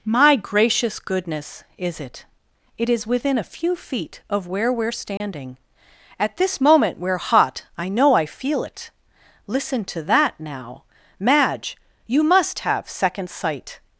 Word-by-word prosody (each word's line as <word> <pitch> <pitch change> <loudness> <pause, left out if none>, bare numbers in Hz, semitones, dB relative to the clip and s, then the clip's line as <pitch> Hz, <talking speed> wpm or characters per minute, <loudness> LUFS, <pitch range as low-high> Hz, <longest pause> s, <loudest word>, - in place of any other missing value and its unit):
"My 270 +7 +7
gracious 220 0 +1
goodness! 170 -6 -6
Is 175 -3 -5
it?" 135 -5 -12 0.5
"It 230 +1 -1
is 235 -3 +1
within 245 +4 0
a 220 - -5
few 345 +2 -1
feet 270 -7 -7
of 205 -3 -2
where 205 +7 -1
we're 230 -1 -2
standing. 195 - -7 0.6
At 215 +9 -2
this 375 -5 0
moment 280 - +6
we're 185 +1 -2
'hot,' 130 -6 +3
I 175 +2 -4
know 260 +7 +5
I 160 - +4
feel 270 - -3
it!" - - -11 0.6
"Listen 265 -4 -2
to 165 -4 -7
that 225 - +3
now! 135 -3 -11 0.3
Madge, 270 +9 +2 0.3
you 275 +7 +2
must 360 +3 +3
have - - -2
second 185 -1 -2
sight." 155 -7 -6
215 Hz, 150 wpm, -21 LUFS, 175-265 Hz, 0.6 s, My